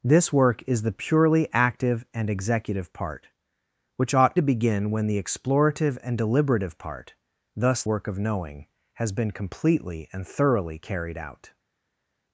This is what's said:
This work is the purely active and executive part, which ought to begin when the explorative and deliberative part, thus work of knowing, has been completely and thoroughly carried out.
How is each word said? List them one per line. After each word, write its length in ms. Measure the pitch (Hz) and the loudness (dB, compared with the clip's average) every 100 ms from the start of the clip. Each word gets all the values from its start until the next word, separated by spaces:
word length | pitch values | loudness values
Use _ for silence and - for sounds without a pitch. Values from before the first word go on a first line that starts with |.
This 300 | 123 160 - | 4 2 4
work 300 | 139 127 113 | 4 4 2
is 160 | - 120 | -2 -2
the 100 | 110 | -2
purely 560 | - - 156 160 160 156 | -6 0 4 4 4 2
active 520 | 117 123 - 123 117 - | 2 2 2 -2 -2 -4
and 160 | 117 107 | -4 -2
executive 640 | 98 98 113 - 98 90 | -2 0 -2 -2 -6 -6
part, 360 | - 87 71 _ _ _ _ _ _ _ - | -8 -8 -8 _ _ _ _ _ _ _ -4
which 180 | 127 | 2
ought 180 | 135 131 | 4 4
to 80 | - | 4
begin 480 | 139 120 117 101 104 | 0 2 2 0 0
when 160 | 107 | 0
the 160 | 107 104 | 0 -2
explorative 760 | 92 - 127 139 151 147 151 127 | -4 -8 0 2 2 2 -2 -2
and 140 | 123 117 | -4 -2
deliberative 600 | 110 127 143 117 92 - | 2 2 2 0 -2 -8
part, 340 | 82 67 - _ _ _ _ | -12 -12 -16 _ _ _ _
thus 300 | - 123 127 | -2 0 0
work 260 | 107 107 107 | -2 -2 -2
of 100 | 95 | -4
knowing, 480 | 107 101 80 73 73 _ _ | -2 -4 -6 -12 -20 _ _
has 180 | - 113 | -6 -4
been 180 | 98 110 | -2 -4
completely 760 | - 98 - 156 170 90 82 78 | -4 -10 -2 0 2 -2 -10 -10
and 160 | 95 92 | -10 -10
thoroughly 500 | - 143 117 85 80 | 0 2 2 -2 -10
carried 400 | - 92 85 82 | -8 -6 -6 -8
out. 360 | 76 64 - _ _ _ _ _ _ _ _ | -12 -14 -20 _ _ _ _ _ _ _ _